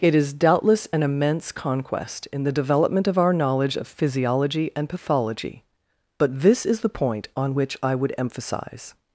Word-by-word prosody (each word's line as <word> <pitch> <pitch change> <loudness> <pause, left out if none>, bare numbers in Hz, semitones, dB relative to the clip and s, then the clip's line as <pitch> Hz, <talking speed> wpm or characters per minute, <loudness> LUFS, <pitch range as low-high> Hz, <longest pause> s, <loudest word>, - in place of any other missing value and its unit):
"It 170 -3 +5
is 145 -2 +3
doubtless 210 +8 +4
an 155 -2 +2
immense 145 +3 0
conquest 135 -2 -5
in 140 -1 -4
the 140 -1 0
development 150 +7 +2
of 195 -2 +1
our 180 0 +5
knowledge 135 -3 +1
of - - -5
physiology 140 +2 -1
and 150 +1 -4
pathology, 135 -10 -3 0.5
but 135 -2 0
this 215 +6 +6
is 225 0 0
the 225 - +2
point 120 - -3
on 135 +1 -2
which 135 -1 -1
I 130 0 +1
would 135 +2 -2
emphasize. 125 -2 -7
145 Hz, 170 wpm, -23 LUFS, 135-160 Hz, 0.5 s, this